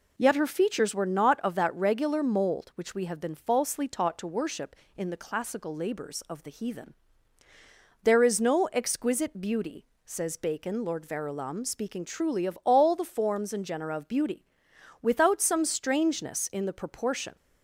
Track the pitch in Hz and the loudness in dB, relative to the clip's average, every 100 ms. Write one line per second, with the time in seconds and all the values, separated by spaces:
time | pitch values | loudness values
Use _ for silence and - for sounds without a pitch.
0 | _ - 254 277 302 - 403 - 214 196 | _ 4 4 4 0 2 0 2 0 0
1 | 190 190 226 285 202 175 170 170 196 220 | 0 4 4 4 0 2 0 2 0 2
2 | 302 302 277 202 190 156 - - 175 196 | 0 0 2 2 2 -2 -6 -14 -10 -6
3 | 175 165 170 156 - 247 285 - 277 - | -6 -6 -8 -6 0 2 2 -4 -6 0
4 | 175 - 175 180 294 - 139 - _ - | -2 -2 -6 -4 -4 -6 -10 -12 _ -8
5 | 185 175 - 208 240 208 165 156 180 202 | -6 -6 -6 -6 -6 -8 -8 -6 -6 -6
6 | - - - 147 147 - 233 220 - - | -10 -12 -10 -12 -12 -8 -8 -8 -14 -20
7 | _ _ _ _ _ - - - _ _ | _ _ _ _ _ -20 -20 -20 _ _
8 | 226 233 240 208 233 311 370 247 233 - | 6 8 6 6 4 4 2 0 -2 -2
9 | 240 247 208 190 196 226 165 - _ _ | -2 0 -2 -4 -4 -2 -4 -10 _ _
10 | - - 165 165 170 156 180 214 190 165 | -14 -6 -6 -4 -4 -4 -4 -4 -4 -6
11 | 156 151 147 143 131 170 254 - 208 185 | -6 -6 -4 -6 -6 -6 -6 -6 -6 -6
12 | 170 - 330 220 185 180 - 254 311 349 | -10 -4 -2 0 -2 -2 4 6 6 2
13 | 349 - 214 202 202 208 185 160 156 156 | -2 -2 0 -2 -4 -6 -4 -6 -4 -6
14 | 147 254 302 - _ _ _ _ - - | -2 0 0 -4 _ _ _ _ -20 -2
15 | 226 240 330 403 - 330 302 - 262 277 | 0 4 4 4 2 2 0 -2 0 2
16 | 320 - 139 - - 196 196 185 175 - | 2 0 -6 -6 -4 -4 -4 -4 -10 -4
17 | 240 269 - - _ _ | -4 -2 -8 -14 _ _